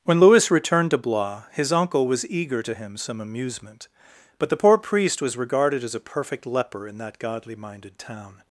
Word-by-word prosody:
When 170 0 +4
Louis 205 +4 +9
returned 170 0 +2
to - - +4
Blois, 105 -2 -4
his 150 +1 -2
uncle 170 -6 +2
was 125 -1 -2
eager 155 -10 -4
to 115 0 -6
him 105 -2 -14
some 110 +1 -8
amusement; 110 -1 -10 0.5
but - - -2
the - - 0
poor 210 +1 +7
priest 205 -4 0
was 130 -4 -3
regarded 135 +2 0
as 115 -2 -7
a 115 - -9
perfect 140 -2 -7
leper 120 -5 -5
in 105 0 -15
that 110 -2 -12
godly 115 -1 -9
minded 100 -2 -17
town. 100 -4 -16
120 Hz, 195 wpm, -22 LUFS, 110-150 Hz, 0.5 s, Louis